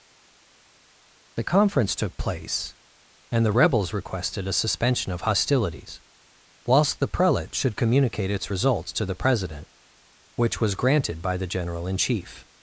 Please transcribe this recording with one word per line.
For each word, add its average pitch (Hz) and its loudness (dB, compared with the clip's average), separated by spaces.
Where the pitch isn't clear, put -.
The - -2
conference 185 2
took - -4
place, - -4
and 117 2
the 107 2
rebels 123 4
requested 92 -6
a 95 -2
suspension 120 -2
of 104 -4
hostilities, 107 -2
whilst 143 2
the 131 2
prelate 143 0
should 120 -2
communicate 117 2
its - -4
results 98 0
to 107 0
the 92 -2
president, 90 -2
which 120 0
was 101 0
granted 123 0
by 92 -2
the 92 -2
general 87 -4
in 95 -2
chief. - -4